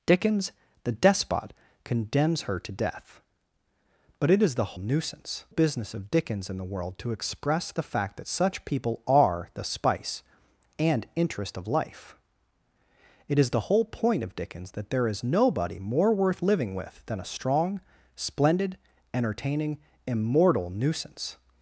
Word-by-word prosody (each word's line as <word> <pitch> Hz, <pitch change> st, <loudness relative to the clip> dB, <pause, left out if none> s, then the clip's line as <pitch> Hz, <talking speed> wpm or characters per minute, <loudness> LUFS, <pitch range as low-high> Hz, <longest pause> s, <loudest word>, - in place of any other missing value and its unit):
Dickens 195 Hz, +2 st, +4 dB, 0.3 s
the 120 Hz, -, -1 dB
despot 190 Hz, -, +3 dB, 0.3 s
condemns 140 Hz, +8 st, +1 dB
her 95 Hz, -3 st, -3 dB
to 100 Hz, -, -10 dB
death. 95 Hz, -, -5 dB, 1.0 s
But 145 Hz, -, +4 dB
it 195 Hz, +3 st, +7 dB
is 185 Hz, -, +4 dB
the 110 Hz, -8 st, -2 dB
nuisance 140 Hz, -, -3 dB
business 145 Hz, -, 0 dB
of 100 Hz, +1 st, -9 dB
Dickens 110 Hz, -, 0 dB
in 95 Hz, -, -6 dB
the 95 Hz, -, -6 dB
world 90 Hz, -1 st, -6 dB
to 120 Hz, -, -4 dB
express 145 Hz, -, -2 dB
the 165 Hz, -, -2 dB
fact 100 Hz, -8 st, -3 dB
that -, -, -12 dB
such 185 Hz, +2 st, 0 dB
people 120 Hz, -5 st, -3 dB
are 115 Hz, -11 st, +5 dB
the -, -, -8 dB
spice -, -, -1 dB, 0.6 s
and 155 Hz, 0 st, +2 dB
interest 160 Hz, -, -1 dB
of 90 Hz, -, -9 dB
life. -, -, -3 dB, 1.1 s
It 145 Hz, 0 st, +1 dB
is 140 Hz, -4 st, +6 dB
the -, -, +1 dB
whole 215 Hz, +4 st, +4 dB
point 225 Hz, -1 st, 0 dB
of 90 Hz, -, -10 dB
Dickens 90 Hz, +2 st, -9 dB
that 105 Hz, 0 st, -9 dB
there 125 Hz, -3 st, +2 dB
is 105 Hz, +1 st, -4 dB
nobody 205 Hz, -, +2 dB
more 140 Hz, -, +3 dB
worth 190 Hz, -4 st, +1 dB
living 175 Hz, -, +2 dB
with 95 Hz, -, -9 dB
than -, -, -5 dB
a -, -, -10 dB
strong, 165 Hz, +9 st, 0 dB, 0.4 s
splendid, 180 Hz, +6 st, +2 dB, 0.4 s
entertaining, 140 Hz, +6 st, -1 dB, 0.3 s
immortal 125 Hz, -, +3 dB
nuisance. 140 Hz, -, -3 dB
140 Hz, 150 wpm, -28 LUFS, 105-170 Hz, 1.1 s, it